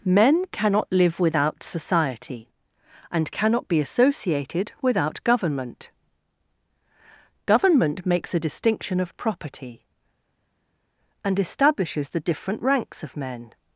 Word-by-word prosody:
Men 225 - +5
cannot 210 - 0
live 180 -2 +3
without 155 -4 +1
society, 135 -8 -2 0.6
and 160 -2 -1
cannot 220 +3 0
be 165 -4 +2
associated 180 - 0
without 245 - 0
government. 155 - -1 1.5
Government 255 - +4
makes 175 0 -1
a 170 - +2
distinction 185 +4 -1
of 180 -2 -4
property, 140 - -7 1.4
and 195 0 +1
establishes 190 - +1
the 170 - -3
different 185 +7 -4
ranks 265 -8 0
of 150 -1 -11
men. 125 -6 -8
175 Hz, 105 wpm, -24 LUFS, 150-215 Hz, 1.5 s, Men